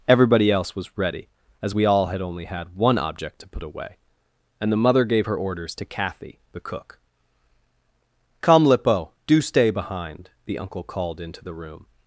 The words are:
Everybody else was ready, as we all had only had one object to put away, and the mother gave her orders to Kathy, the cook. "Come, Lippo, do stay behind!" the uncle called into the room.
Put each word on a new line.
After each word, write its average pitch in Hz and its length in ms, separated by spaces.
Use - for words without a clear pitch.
Everybody 117 440
else 95 240
was - 220
ready, 90 320
as 101 140
we 104 120
all 101 200
had 92 160
only 87 240
had 87 300
one 117 220
object 78 420
to - 80
put - 140
away, 78 360
and 107 120
the 107 60
mother 123 260
gave 107 240
her 104 100
orders 85 400
to 101 100
Kathy, - 540
the - 80
cook. - 400
"Come, 160 240
Lippo, 117 480
do 156 160
stay 120 300
behind!" 90 580
the - 120
uncle 92 260
called 85 360
into 85 240
the 87 100
room. 80 340